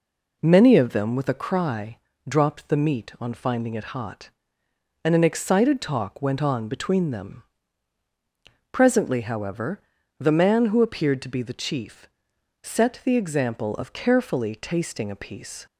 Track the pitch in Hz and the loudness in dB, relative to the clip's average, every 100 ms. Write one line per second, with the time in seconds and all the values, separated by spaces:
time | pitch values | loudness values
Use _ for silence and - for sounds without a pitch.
0 | _ _ _ _ 156 180 254 202 120 107 | _ _ _ _ 4 8 8 8 4 0
1 | 107 127 - - - 185 170 110 110 - | -2 -2 -4 -4 -4 -2 -2 -6 -8 -14
2 | _ _ - 156 147 - _ 147 151 127 | _ _ -2 2 0 -2 _ 0 0 -2
3 | - - 120 117 127 120 117 110 - 135 | -8 -10 -10 -4 -4 -2 -4 -8 -8 -10
4 | 104 - - _ _ _ _ _ _ _ | -10 -12 -20 _ _ _ _ _ _ _
5 | 160 165 165 - - 190 247 277 - 135 | 2 4 4 0 0 2 4 0 -2 -4
6 | 101 - 139 135 147 123 110 - - 190 | -4 -4 -4 0 -2 -2 -6 -6 -2 0
7 | 165 110 92 120 _ _ _ _ _ _ | 0 -4 -10 -16 _ _ _ _ _ _
8 | _ _ _ _ _ _ _ - 254 233 | _ _ _ _ _ _ _ 2 4 4
9 | 165 123 110 113 101 98 117 202 _ _ | 0 -4 -4 -6 -6 -6 -8 -8 _ _
10 | _ _ 139 156 190 220 233 233 226 - | _ _ 0 4 4 4 2 2 0 0
11 | 151 131 131 127 120 - - 147 104 - | 0 0 -4 -6 -6 -8 -6 -6 -8 -16
12 | - _ _ _ _ _ - - 240 - | -20 _ _ _ _ _ -8 0 0 0
13 | - 247 180 143 123 113 107 - - - | -2 0 0 -2 -2 -2 -6 -6 -10 -4
14 | - 254 - 135 110 110 - 175 165 - | 2 2 2 -4 -4 -6 -4 -4 -4 -6
15 | 104 98 - 101 131 - - | -8 -8 -12 -14 -14 -18 -18